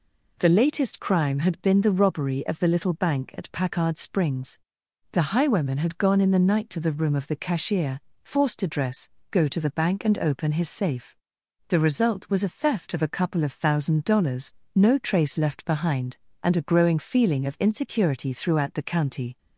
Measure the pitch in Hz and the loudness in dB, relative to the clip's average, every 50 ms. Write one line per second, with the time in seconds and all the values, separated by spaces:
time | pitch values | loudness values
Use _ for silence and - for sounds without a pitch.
0 | _ _ _ _ _ _ _ _ - 170 170 196 254 302 - - 277 - - - | _ _ _ _ _ _ _ _ 4 4 4 4 4 2 0 -2 -2 -2 -4 -8
1 | - - 196 170 151 139 135 139 156 180 170 _ - 196 190 196 196 220 190 180 | -2 0 0 2 2 0 0 0 0 -2 -2 _ 0 2 2 4 2 2 2 4
2 | 202 196 - - 139 135 135 135 - - 160 - 180 170 170 170 - 190 165 - | 2 2 2 0 -2 -2 -2 -2 -4 -6 -4 0 0 0 0 0 0 -2 -2 0
3 | 185 170 147 131 131 - - - - - - - 185 175 - 180 165 165 160 - | 0 0 0 -2 -4 -6 -12 -14 -14 -12 -6 -4 -4 -2 -2 -2 -2 -2 -2 -4
4 | - - - 202 175 151 131 131 127 - - _ _ _ _ _ _ _ _ _ | -8 -4 -2 -2 0 0 -2 -4 -6 -8 -12 _ _ _ _ _ _ _ _ _
5 | _ _ - 180 151 143 190 240 294 302 233 175 143 135 135 139 160 170 - _ | _ _ -2 -2 -2 0 0 0 2 2 2 0 0 -2 -2 -2 -2 -4 -2 _
6 | 202 190 196 196 196 190 190 185 180 190 202 214 - _ - 165 156 165 147 151 | 0 2 4 4 4 4 4 4 4 2 2 0 -2 _ -8 -4 -4 -4 -2 0
7 | 160 151 147 143 139 _ 151 - - 170 175 170 - - 208 185 160 135 131 139 | 0 0 0 -2 -2 _ -8 -6 -4 -4 -2 -2 -2 -2 -2 0 0 -2 -4 -8
8 | _ - - _ _ - - 277 285 254 - - 196 156 - 147 135 127 127 - | _ -18 -20 _ _ -4 0 0 0 0 0 -4 -4 -4 -2 -2 -2 -2 -4 -6
9 | - _ - - - _ - 190 160 143 - 170 156 147 - - 160 175 190 196 | -10 _ -18 -20 -20 _ 0 0 0 2 0 -2 -2 -2 -2 0 -2 0 -2 0
10 | - 214 208 - - 156 139 - - 151 151 160 175 - - - 202 165 131 123 | 0 0 0 0 0 -2 -2 0 -2 -2 0 0 -2 -2 -2 -2 -2 -2 -2 -4
11 | - - _ _ _ _ _ _ _ _ _ _ _ _ 175 165 156 156 143 - | -8 -14 _ _ _ _ _ _ _ _ _ _ _ _ 0 2 2 2 2 2
12 | 226 233 208 185 - - 202 185 202 180 - - - 302 262 185 - - - 147 | 0 0 0 -4 -4 -2 -2 0 0 -2 -4 -2 0 0 0 0 -4 -6 -4 -2
13 | 156 156 - - 185 180 - 175 151 139 - _ - 151 151 147 143 - 156 156 | -2 -2 0 -2 -2 -2 0 -2 -2 -2 -4 _ 0 0 0 0 0 0 0 0
14 | 151 - 220 214 180 139 127 127 - - _ - - _ _ 196 196 220 262 269 | 2 2 2 2 2 0 -2 -4 -8 -10 _ -18 -20 _ _ 4 4 4 4 2
15 | - - - 175 156 143 - 160 151 147 - - - - 160 147 160 170 143 131 | 0 0 0 0 0 0 0 0 -2 -2 -2 -4 -4 -2 -2 0 0 -2 0 -2
16 | 127 127 - _ _ - - _ - 175 175 175 143 - 170 170 170 170 165 151 | -4 -6 -8 _ _ -20 -20 _ 0 0 0 0 0 2 2 4 4 4 2 0
17 | - - - 254 240 190 147 135 135 139 - _ - 214 214 - 285 - - 233 | -2 -2 0 2 2 2 2 0 -2 -4 -4 _ -2 0 0 -2 -8 -6 -2 0
18 | 202 156 135 - - 135 127 - - 180 165 156 143 139 _ 147 - - 165 170 | 0 0 0 -2 -4 -6 -6 -2 -2 0 0 0 0 -2 _ -8 -6 -2 -2 -2
19 | 151 139 - - 123 120 123 _ _ _ _ | -2 -2 -2 -6 -8 -8 -8 _ _ _ _